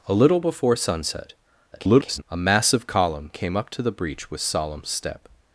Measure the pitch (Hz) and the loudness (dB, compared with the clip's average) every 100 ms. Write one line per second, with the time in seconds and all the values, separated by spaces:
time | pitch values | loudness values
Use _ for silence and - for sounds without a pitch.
0 | - 101 143 180 165 160 123 117 - 82 | 0 4 4 4 -2 -2 0 0 -2 -4
1 | 78 - - - _ _ _ - 92 123 | -4 -8 -14 -20 _ _ _ -4 4 6
2 | - - - 87 90 104 - 120 - 104 | 4 -10 -8 -2 4 4 4 0 0 0
3 | 87 76 78 - 90 98 - - 120 101 | 0 -2 -12 -8 -4 -4 -6 -6 -6 -4
4 | 85 67 - 73 - 82 78 76 - - | -6 -6 -10 -8 -4 -2 -4 -8 -8 -6
5 | - - - - _ | -6 -10 -18 -20 _